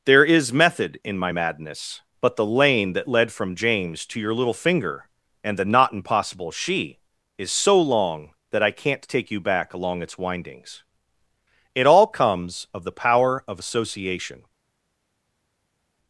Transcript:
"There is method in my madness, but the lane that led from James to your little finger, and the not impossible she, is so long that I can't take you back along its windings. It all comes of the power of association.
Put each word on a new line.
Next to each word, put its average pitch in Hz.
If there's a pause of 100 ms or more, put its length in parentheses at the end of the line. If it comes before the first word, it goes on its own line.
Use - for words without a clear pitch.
"There 139
is 151
method 131
in 101
my 90
madness, 80 (200)
but -
the 110
lane 117
that 98
led 117
from 92
James 95
to -
your 107
little 120
finger, 101 (340)
and 104
the 98
not 123
impossible 92
she, 147 (380)
is 95
so 202
long 92 (180)
that 104
I 104
can't 135
take -
you 104
back 90
along 90
its -
windings. 87 (920)
It 127
all 180
comes 90
of 90
the 87
power 127
of 98
association. 95 (1600)